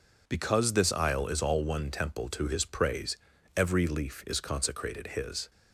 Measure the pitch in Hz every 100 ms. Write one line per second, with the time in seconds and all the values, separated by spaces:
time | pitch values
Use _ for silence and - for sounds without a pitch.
0 | _ _ _ 82 - 107 117 107 92 -
1 | 80 67 67 73 71 78 76 76 73 -
2 | 76 - 60 - 73 78 - - 76 64
3 | 69 - _ _ _ - 90 92 85 78
4 | 69 - - - - 69 - - - -
5 | - - - - - _ _